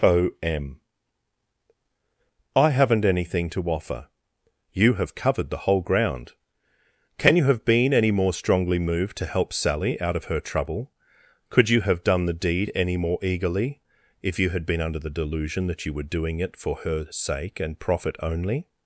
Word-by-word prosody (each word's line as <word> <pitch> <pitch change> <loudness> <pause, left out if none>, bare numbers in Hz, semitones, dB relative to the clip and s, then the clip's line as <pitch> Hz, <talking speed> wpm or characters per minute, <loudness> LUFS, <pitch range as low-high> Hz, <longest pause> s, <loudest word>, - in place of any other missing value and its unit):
O 90 0 +5
M. 75 -5 -4 1.8
I 155 - +7
haven't 120 -6 +4
anything 90 -2 +1
to 95 - -3
offer; 80 -2 -4 0.7
you 115 +6 +5
have - - -3
covered - - -1
the - - -3
whole 95 -1 +4
ground. 60 -7 0 0.9
Can 165 - +7
you 170 - +4
have 130 -5 +3
been 120 +4 +4
any 110 -4 +5
more 95 -3 +2
strongly 90 0 +1
moved 85 +3 -2
to - - -4
help - - -1
Sally - - 0
out - - -1
of - - -4
her - - -2
trouble, - - -4 0.6
could 125 -3 +6
you 115 0 +5
have 90 -4 0
done 90 -1 +3
the 85 - 0
deed 90 +3 -1
any 90 -1 0
more 85 0 -1
eagerly, 95 +8 -2 0.4
if 95 -1 -3
you 95 -1 +3
had 90 -2 -4
been 85 0 -1
under 80 0 -3
the 80 0 -8
delusion 80 +3 -3
that 85 -1 -5
you 75 - -4
were 75 +3 -5
doing 80 0 -3
it 95 - -4
for - - -4
her 80 -1 -4
sake - - -4
and 80 0 -5
profit - - -2
only? 90 - -3
90 Hz, 175 wpm, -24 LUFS, 80-100 Hz, 1.8 s, I